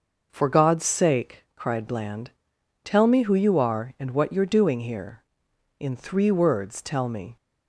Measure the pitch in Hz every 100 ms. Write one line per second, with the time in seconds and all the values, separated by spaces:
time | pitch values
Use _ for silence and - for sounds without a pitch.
0 | _ _ _ - 143 156 156 165 - -
1 | 175 131 - - _ _ 123 117 110 117
2 | 104 104 123 _ _ _ _ _ - 208
3 | 226 254 214 190 208 170 123 110 120 -
4 | 135 127 147 185 190 214 190 120 120 110
5 | 87 113 _ _ _ _ _ _ 143 123
6 | - 190 208 180 170 110 98 - - 139
7 | 123 113 95 117 _ _